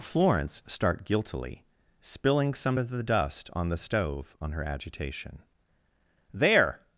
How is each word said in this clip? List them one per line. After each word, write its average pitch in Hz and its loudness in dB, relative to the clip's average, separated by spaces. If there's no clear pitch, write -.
Florence 131 2
start 90 0
guiltily, 76 -2
spilling 139 2
some 131 0
of 123 -2
the 123 -6
dust 104 0
on 87 0
the 85 0
stove 76 -2
on 78 -4
her 78 -4
agitation. - -8
"There! 131 4